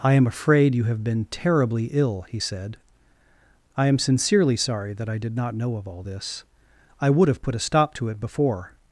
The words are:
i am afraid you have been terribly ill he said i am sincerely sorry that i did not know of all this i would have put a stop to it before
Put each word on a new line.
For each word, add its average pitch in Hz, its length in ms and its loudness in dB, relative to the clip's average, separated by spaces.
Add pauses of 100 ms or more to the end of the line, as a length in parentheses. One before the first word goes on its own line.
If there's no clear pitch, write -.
i 135 100 4
am 135 120 6
afraid 143 480 4
you 120 120 0
have 110 180 -2
been 113 220 -2
terribly 123 640 0
ill 123 320 -2
he - 160 -10
said 101 400 -8 (960)
i 139 120 2
am 139 120 4
sincerely 139 560 4
sorry 104 380 -4
that 110 160 -6
i 110 80 -4
did 113 180 -6
not 120 220 -4
know 120 180 -4
of 98 140 -10
all 90 140 -12
this 95 420 -10 (580)
i 139 80 2
would 160 180 4
have 131 140 -2
put 117 140 -4
a 110 40 -6
stop 151 360 0
to 113 140 -4
it 107 100 -8
before 110 540 -4 (180)